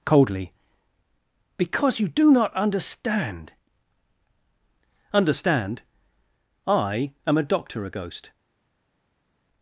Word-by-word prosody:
coldly, 100 - +3 1.0
"because 235 - 0
you 210 - +1
do 305 - +5
not 240 -6 +4
understand!" 190 - -2 1.6
"Understand? 150 - +1 0.8
I 115 +8 0
am 150 -1 +2
a 160 - +1
doctor 115 -6 -4
a - - -8
ghost!" 95 -3 -11
150 Hz, 80 wpm, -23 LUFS, -, 1.6 s, do